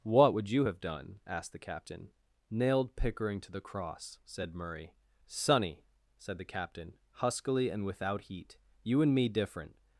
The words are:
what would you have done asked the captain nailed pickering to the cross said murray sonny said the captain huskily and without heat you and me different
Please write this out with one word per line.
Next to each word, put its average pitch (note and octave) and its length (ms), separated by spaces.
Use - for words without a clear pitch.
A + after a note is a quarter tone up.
what A#2+ 300
would G#2 180
you C3+ 160
have G2+ 160
done D#2+ 460
asked E2+ 280
the E2+ 60
captain E2+ 520
nailed B2+ 460
pickering G#2+ 440
to - 120
the G2 100
cross - 640
said - 280
murray E2+ 400
sonny - 600
said F#2 200
the F#2 60
captain F2 540
huskily B2+ 580
and G2+ 160
without G2 360
heat - 360
you B2+ 180
and D3 120
me B2+ 160
different G2 460